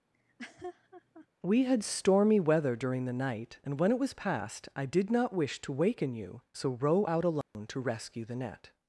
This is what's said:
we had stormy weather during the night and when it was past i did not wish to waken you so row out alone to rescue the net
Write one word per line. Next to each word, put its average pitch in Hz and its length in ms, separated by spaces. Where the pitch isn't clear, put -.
we 226 200
had 247 180
stormy 202 560
weather 151 380
during 127 280
the 123 80
night 123 520
and 139 160
when 185 100
it 247 80
was 262 140
past 113 640
i 135 80
did 190 260
not 240 220
wish 160 300
to 147 100
waken 151 420
you 107 260
so - 180
row 147 360
out 165 180
alone 143 440
to 139 120
rescue 117 460
the 120 100
net 123 360